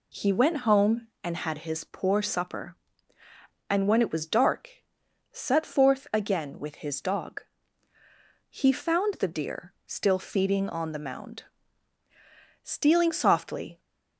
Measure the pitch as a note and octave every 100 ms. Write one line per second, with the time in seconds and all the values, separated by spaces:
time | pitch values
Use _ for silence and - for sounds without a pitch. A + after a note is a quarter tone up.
0 | _ - G3 F#3+ C#4 D#4 A3+ G#3 G#3 A#3
1 | - _ F3 E3 E3+ D#3 E3 D#3+ - -
2 | F#3+ G#3 G3+ - F3 G2+ F3 - _ _
3 | _ _ - - - _ _ G3 G3 A3+
4 | A#3+ E3 D#3 A3 C4 - - - _ _
5 | _ _ _ - - C#4+ - - C4+ C4
6 | - A3 G#3 F3+ C#3+ D3 D3 - D3 C#3+
7 | F3+ F#3+ - - - _ _ _ _ _
8 | _ _ _ _ _ - C4+ C4 - E4+
9 | G#4 - F3+ D#3+ C3+ - F3 _ - -
10 | G3+ F#3 - G3 F#3+ G3 G3 E3 D#3+ D3+
11 | D3 - - - - _ _ _ _ _
12 | _ _ - - _ _ - - C#4+ E4+
13 | E4+ E4 G#3+ E3 - D3 E3 E3+ _ _
14 | _